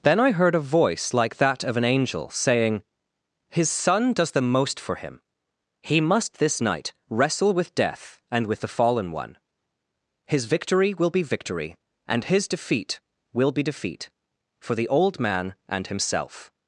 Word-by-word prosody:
Then - - +6
I 265 +3 +6
heard 175 -4 +4
a 150 -5 -1
voice 165 -3 +2
like 115 -2 +1
that 135 -2 +2
of 125 -2 -2
an 120 - +2
angel, 125 +1 +1
saying, 110 -3 +2 0.7
'His 170 -2 +2
son 205 +11 +2
does 170 -7 +1
the 140 - +1
most 130 +2 +1
for - - -5
him! 60 - -13 0.6
He 155 +2 +3
must 210 +8 +1
this 150 +1 +2
night 100 -9 -2 0.2
wrestle 150 - +2
with 180 -3 -2
death - - -2
and 115 -2 0
with 110 - -4
the - - -4
fallen 115 -6 +1
one! 75 -4 -9 0.9
His 140 -5 0
victory 185 - +2
will 170 -1 +1
be 185 +1 +1
victory, 150 - -5 0.3
and 115 +1 -1
his 195 +2 +2
defeat 185 -4 -3 0.3
will 130 +4 +2
be 145 +1 -1
defeat, 155 -2 -6 0.5
for 120 - -4
the 115 0 -2
old 180 +7 +2
man 95 -1 -2
and 95 -1 -4
himself. 100 -1 -3
140 Hz, 170 wpm, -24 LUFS, 115-175 Hz, 0.9 s, Then